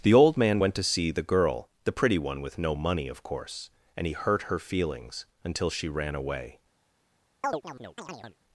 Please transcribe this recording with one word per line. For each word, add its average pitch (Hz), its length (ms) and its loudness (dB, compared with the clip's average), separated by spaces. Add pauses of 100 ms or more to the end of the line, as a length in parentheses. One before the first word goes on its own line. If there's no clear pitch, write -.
"The 107 120 8
old 151 200 10
man 107 260 4
went 98 160 2
to 98 80 -2
see 82 280 0
the 82 100 -2
girl 80 480 0 (140)
the - 80 0
pretty 107 300 2
one 69 200 -6
with 69 180 -10
no 80 180 -2
money, 78 320 -2
of - 160 -12
course - 480 -10 (240)
and 85 100 -4
he 80 60 -2
hurt 104 320 0
her 87 160 -4
feelings 71 680 -4 (180)
until 85 280 -2
she - 160 -6
ran 73 260 -4
away. 67 460 -8 (1900)